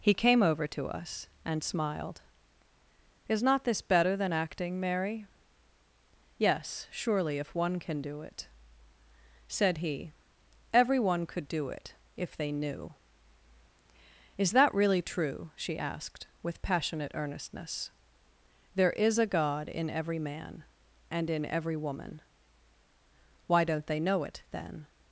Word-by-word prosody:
He 205 -1 +6
came 245 +3 +7
over 160 -5 +4
to 150 - -5
us, 175 - -7 0.2
and 155 -1 -2
smiled. 155 -3 -3 1.0
"Is 220 +1 +1
not 270 +1 +4
this 235 -4 +1
better 185 +1 +5
than 195 -3 0
acting, 175 +3 -2
Mary? 190 +4 -2 1.1
"Yes, - - +1
surely 185 -10 0
if 145 0 -6
one 175 +1 0
can 160 -4 -4
do 145 +1 -7
it." 65 - -11 1.0
Said 185 -5 +2
he: 155 -1 -5 0.6
"Everyone 235 -9 +5
could 145 - -6
do 150 -4 -2
it, - - -10 0.2
if 180 - -5
they 150 -2 -3
knew." 145 -1 -5 1.4
"Is 195 0 +3
that 275 +3 +8
really 200 -3 +4
true?" 140 - -3
she - - -4
asked, - - -6 0.2
with 170 0 -5
passionate 160 -5 -1
earnestness. 150 -2 -6 0.8
"There 185 -2 +5
is 220 +1 +3
a 230 - +5
god 150 -5 +1
in 165 -1 -3
every 160 +1 -3
man, 155 +1 -7 0.5
and 165 0 -1
in 155 -2 0
every 165 +1 -2
woman." 150 0 -6 1.3
"Why 170 -1 +6
don't 155 -2 -1
they 155 -1 -1
know 185 +1 +2
it, 145 - -8
then?" 150 - -9
165 Hz, 135 wpm, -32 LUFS, 150-190 Hz, 1.4 s, that